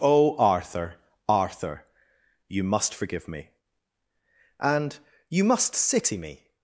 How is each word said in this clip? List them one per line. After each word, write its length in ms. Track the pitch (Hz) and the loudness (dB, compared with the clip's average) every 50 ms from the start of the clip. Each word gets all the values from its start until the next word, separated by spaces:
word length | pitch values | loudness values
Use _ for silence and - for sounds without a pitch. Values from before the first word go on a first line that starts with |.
| 143 | 4
Oh, 320 | 143 147 147 151 151 - | 6 6 6 4 4 4
Arthur, 580 | - 117 101 92 90 - - - 87 85 85 - _ _ _ _ _ _ - | 4 4 4 4 2 -2 -6 -6 -6 -6 -6 -10 _ _ _ _ _ _ 2
Arthur, 560 | 107 98 95 87 - - - 82 73 71 - _ _ _ _ _ _ _ _ _ _ _ _ _ | 2 2 2 -2 -4 -8 -8 -8 -8 -10 -16 _ _ _ _ _ _ _ _ _ _ _ _ _
you 140 | 95 98 95 | -4 -2 0
must 320 | 95 104 104 - - - | 0 0 0 -2 -4 -4
forgive 320 | - 107 90 87 85 - | -8 -8 -8 -8 -10 -10
me. 240 | - 82 73 71 _ _ _ _ _ _ _ _ _ _ _ _ _ _ _ _ _ _ _ _ _ _ _ | -10 -14 -14 -14 _ _ _ _ _ _ _ _ _ _ _ _ _ _ _ _ _ _ _ _ _ _ _
And 380 | - 143 147 147 147 143 - - _ _ _ _ _ _ | 0 0 0 0 -2 -4 -8 -12 _ _ _ _ _ _
you 140 | 160 180 196 | 0 2 2
must 320 | 220 247 220 - - - | 2 2 2 0 -2 -2
city 400 | - - - - 233 - - 110 | -2 -2 0 0 0 -2 -2 -6
me." 340 | 92 82 76 69 _ _ _ _ _ | -6 -10 -12 -16 _ _ _ _ _